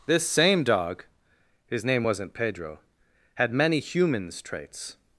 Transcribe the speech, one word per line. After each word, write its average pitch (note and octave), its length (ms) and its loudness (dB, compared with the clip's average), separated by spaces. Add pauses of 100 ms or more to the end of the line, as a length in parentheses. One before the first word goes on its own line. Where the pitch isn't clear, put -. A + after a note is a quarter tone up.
This D#3+ 200 2
same F3 360 4
dog F#2 420 0 (640)
his A2+ 140 -4
name B2+ 180 0
wasn't G2+ 320 -2
Pedro F2+ 460 -6 (560)
had A#2+ 180 2
many D3+ 260 2
humans B2 600 -2
traits. - 540 -12 (240)